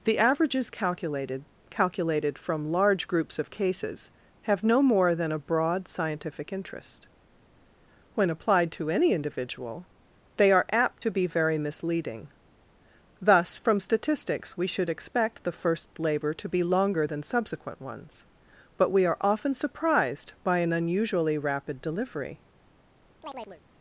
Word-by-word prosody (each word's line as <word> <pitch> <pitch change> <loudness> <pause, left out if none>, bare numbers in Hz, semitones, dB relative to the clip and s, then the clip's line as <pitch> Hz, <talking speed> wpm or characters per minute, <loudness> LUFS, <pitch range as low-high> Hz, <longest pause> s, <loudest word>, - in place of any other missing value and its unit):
The 220 -1 +2
averages 265 +1 +3
calculated 145 - -4 0.2
calculated 165 -6 0
from 155 -3 -4
large 195 +1 +3
groups 165 -2 -1
of 155 - -3
cases 190 -2 -4 0.3
have 205 -3 0
no 230 +4 +5
more 190 -10 +5
than 165 -2 -2
a 155 - -2
broad 165 +5 -1
scientific 155 -2 -6
interest; 190 0 -10 1.1
when 195 -6 +3
applied 175 0 +2
to 160 -2 -5
any 340 - +4
individual 145 -1 -5 0.5
they 200 -2 +7
are 185 -1 +6
apt 235 +3 +2
to 225 - -1
be 190 -3 0
very 160 -2 +1
misleading. 155 -5 -4 0.9
Thus, 175 0 +5
from 215 -4 +2
statistics 225 +4 -2
we 180 +2 -1
should 180 -1 -1
expect 220 +7 -2
the 175 - -2
first 165 -1 -3
labor 150 -1 0
to - - -9
be 180 -1 0
longer 185 -2 +2
than 150 -1 -4
subsequent 240 +6 -4
ones, - - -13 0.5
but - - +4
we 195 -1 +5
are 170 -2 +1
often 215 +7 +1
surprised 300 +4 0
by 180 -1 +2
an 170 -1 +1
unusually 170 -2 0
rapid 140 -1 -4
delivery. 190 +11 -6
175 Hz, 135 wpm, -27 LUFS, 155-205 Hz, 1.1 s, they